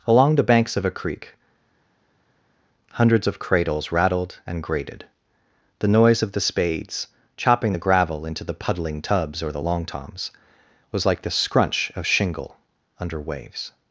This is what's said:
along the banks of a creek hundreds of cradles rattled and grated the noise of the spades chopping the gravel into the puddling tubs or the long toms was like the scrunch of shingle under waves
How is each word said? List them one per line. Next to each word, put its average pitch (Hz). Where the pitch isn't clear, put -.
along 131
the 139
banks 117
of 95
a 95
creek -
hundreds 113
of 95
cradles 82
rattled 90
and 85
grated 73
the 107
noise 113
of 101
the 101
spades -
chopping 120
the 87
gravel 82
into 80
the 82
puddling 80
tubs 82
or 76
the 73
long 85
toms 73
was 98
like 92
the 87
scrunch -
of 90
shingle 85
under 82
waves 71